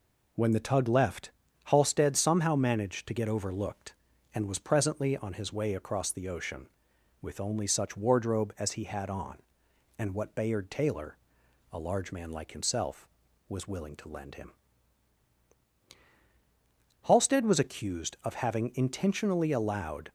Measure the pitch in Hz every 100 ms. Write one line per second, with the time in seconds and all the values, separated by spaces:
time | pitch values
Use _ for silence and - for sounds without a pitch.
0 | _ _ _ - 113 110 - 139 120 123
1 | 113 - - _ _ _ - 143 139 -
2 | 147 131 156 175 160 147 127 113 101 -
3 | - 113 110 110 95 92 95 - - -
4 | _ _ _ 113 101 95 - 151 143 -
5 | 139 135 104 92 98 104 107 95 - 101
6 | 90 - 92 85 - - 67 _ _ _
7 | _ _ 92 - 101 107 101 - 98 98
8 | 110 127 113 110 107 - 104 - 104 104
9 | 98 - 71 71 _ _ _ _ _ -
10 | 104 95 104 - 110 110 92 - 147 80
11 | 76 - _ _ _ _ _ 87 80 98
12 | 92 90 82 80 80 - - 120 78 -
13 | - _ _ _ _ 98 - 95 76 73
14 | 78 76 69 69 65 _ _ _ _ _
15 | _ _ _ _ _ _ _ _ _ -
16 | _ _ _ _ _ _ _ _ _ _
17 | - 220 - 269 226 160 - - 101 85
18 | 78 - - - 120 113 117 - 127 -
19 | 196 - 208 175 160 131 107 104 82 76
20 | 78